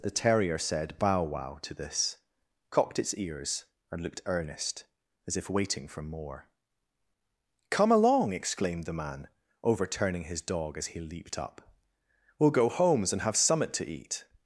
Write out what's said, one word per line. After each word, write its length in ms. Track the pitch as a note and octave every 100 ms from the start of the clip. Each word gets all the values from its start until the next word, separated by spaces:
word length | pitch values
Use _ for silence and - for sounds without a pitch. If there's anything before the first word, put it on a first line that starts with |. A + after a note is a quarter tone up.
The 80 | G2+
terrier 460 | - A#2+ A2+ F#2 D#2+
said 400 | - D#2+ D#2 -
"Bow 260 | G2+ F#2+
wow" 360 | D#2+ D2 C2+ D2
to 120 | -
this, 440 | D2 D2 - - - _ _ _ _ _
cocked 260 | - - -
its 160 | -
ears, 520 | - F2+ D2 C#2+ - - _ _
and 100 | F2
looked 200 | E2+ -
earnest, 600 | - F2+ D2+ - - - - _ _ _ -
as 100 | F2+
if 120 | -
waiting 380 | G2 G2+ - -
for 140 | -
more. 480 | D2+ D#2+ D2+ C2+ _ _ _ _ _ _ _ _ _ _ _ _ _
"Come 220 | - G#3+
along," 420 | A3+ A3+ C4+ C3
exclaimed 520 | F#2 - - F2 E2+
the 80 | D#2+
man, 340 | E2 D2+ C#2 C#2+ _ _ _
overturning 600 | A#2 A2 F#2+ - G2 F2+
his 180 | D#2+ E2+
dog 360 | - F2 D#2 D2+
as 100 | -
he 120 | E2
leaped 380 | E2 E2+ - -
up, 380 | C2+ - - _ _ _ _ _ _ _
"we'll 120 | D3+
go 160 | C3+ A#2
homes 460 | - F3+ C#3 F#2+
and 80 | G2
have 140 | A2
summat 380 | - - D#3+ B2+
to 140 | - -
eat." 380 | D2+ - - - _